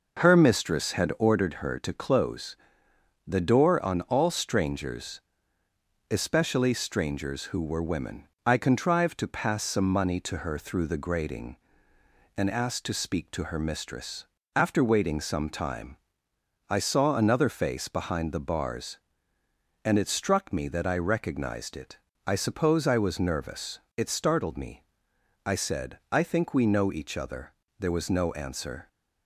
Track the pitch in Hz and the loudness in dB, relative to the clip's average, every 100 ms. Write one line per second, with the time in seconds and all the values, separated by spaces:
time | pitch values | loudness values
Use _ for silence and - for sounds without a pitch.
0 | _ - 175 180 147 104 - 76 - - | _ 4 8 10 8 6 0 -2 -2 0
1 | 85 - 110 107 92 - 71 64 - - | -2 2 2 4 0 -2 -6 -4 -6 -8
2 | - 131 67 58 - - _ _ _ _ | 0 2 2 -4 -14 -16 _ _ _ _
3 | _ _ - 92 85 120 160 175 95 87 | _ _ -4 -2 4 6 6 4 0 -2
4 | - 127 170 - - 117 76 71 69 58 | 0 2 2 0 0 0 0 -2 -6 -8
5 | - - _ _ _ _ _ _ _ _ | -12 -16 _ _ _ _ _ _ _ _
6 | _ 107 - 165 165 131 127 123 - 107 | _ -2 2 2 2 2 2 2 -2 -2
7 | 78 71 71 69 - 95 78 80 82 80 | 0 -2 -4 -6 -4 -4 -2 -4 -2 -2
8 | 57 62 - _ 120 127 135 123 180 170 | -4 -10 -18 _ 2 4 4 2 2 2
9 | 170 - 107 - 113 107 - 107 95 95 | 0 -2 -8 -4 -2 -2 -2 0 2 2
10 | 92 90 - 82 80 73 - 95 80 82 | 0 -2 -4 -6 -4 -6 -4 -2 0 -2
11 | 87 85 76 60 60 67 _ _ _ _ | -2 -2 -2 -6 -10 -14 _ _ _ _
12 | _ _ _ - 98 110 120 - - 104 | _ _ _ -2 0 0 -2 -4 -6 -6
13 | - 90 - - 82 80 78 76 - 62 | -2 -2 -2 -8 -4 -2 -2 -4 -8 -10
14 | - - - _ _ - 175 - 120 110 | -10 -14 -16 _ _ 0 2 2 4 4
15 | 85 76 - 78 76 - 73 57 64 69 | 4 -2 -2 -2 -4 -4 -6 -6 -12 -18
16 | _ _ _ _ _ _ _ 101 - 147 | _ _ _ _ _ _ _ -2 0 2
17 | 147 135 107 123 139 - 73 64 - 90 | 2 4 4 4 2 0 -4 -4 -6 -6
18 | - 85 82 80 69 82 65 60 - - | -4 -2 -2 -4 -4 -2 -2 -6 -10 -16
19 | _ _ _ _ _ _ _ _ 110 104 | _ _ _ _ _ _ _ _ 2 2
20 | 92 - - 196 - 87 71 85 90 90 | 2 -2 2 0 0 -4 -2 -2 0 0
21 | 87 110 - 71 67 58 - - 67 - | 0 -2 -2 -6 -6 -6 -10 -12 -16 -20
22 | _ _ - 98 - - 156 160 143 120 | _ _ -2 -2 -2 0 2 4 2 2
23 | 98 85 87 76 - - - - _ - | 2 0 0 0 -4 -12 -12 -14 _ -6
24 | 113 - 160 160 90 69 60 - _ _ | -4 -2 0 0 -2 -6 -10 -14 _ _
25 | _ _ _ _ - 98 - 71 64 - | _ _ _ _ -4 -2 -2 -4 -6 -14
26 | _ 139 170 170 170 139 113 101 98 80 | _ 0 2 0 2 4 4 4 2 -2
27 | 71 82 67 64 65 _ _ _ 90 85 | -6 -8 -8 -10 -14 _ _ _ -2 -2
28 | - 90 87 73 67 - 69 60 - _ | 0 0 0 -2 -8 -8 -8 -10 -16 _
29 | _ _ | _ _